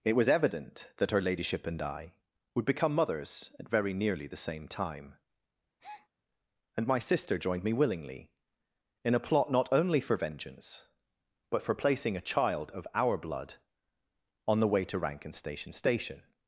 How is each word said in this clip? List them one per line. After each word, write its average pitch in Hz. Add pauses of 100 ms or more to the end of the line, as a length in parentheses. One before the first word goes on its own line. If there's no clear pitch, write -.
It 110
was 123
evident 135
that 101
her 101
ladyship 90
and 82
I 73 (400)
would 113
become 147
mothers 82
at -
very 101
nearly 92
the -
same 78
time; 73 (1600)
and 113
my 127
sister 107
joined 90
me 110
willingly 90 (760)
in 120
a 117
plot 147
not 127
only 139
for -
vengeance, 71 (640)
but 110
for 110
placing 123
a 87
child 92
of 92
our 113
blood 73 (920)
on 107
the 110
way 98
to 95
rank 73
and 76
station 73
station. 113 (260)